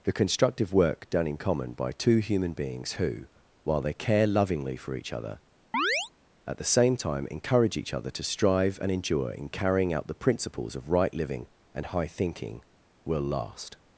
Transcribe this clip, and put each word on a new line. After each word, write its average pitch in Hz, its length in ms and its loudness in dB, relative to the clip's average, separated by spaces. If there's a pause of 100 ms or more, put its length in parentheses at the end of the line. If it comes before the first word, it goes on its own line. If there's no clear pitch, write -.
The 123 80 0
constructive 107 600 2
work 90 380 4
done 85 160 2
in 73 100 -4
common 67 360 -2
by 64 180 -4
two 117 260 4
human 98 360 0
beings 64 400 -6
who, 67 320 -2 (380)
while 76 180 2
they 73 120 -2
care 107 320 4
lovingly 92 500 2
for 65 200 -8
each - 180 -8
other, 55 280 -8 (1080)
at 65 100 -6
the - 60 -10
same 123 320 4
time 71 320 -4
encourage 113 480 2
each - 180 -6
other 65 180 -6
to - 120 -8
strive 95 580 2
and 98 80 0
endure 78 420 0
in 69 180 -10
carrying 95 420 2
out 78 160 -2
the - 140 -8
principles 62 520 -2
of 67 160 -10
right 90 240 4
living 69 340 -4 (260)
and - 140 -6
high 85 200 -2
thinking, 65 560 -4 (400)
will 78 180 0
last. 67 540 -6 (220)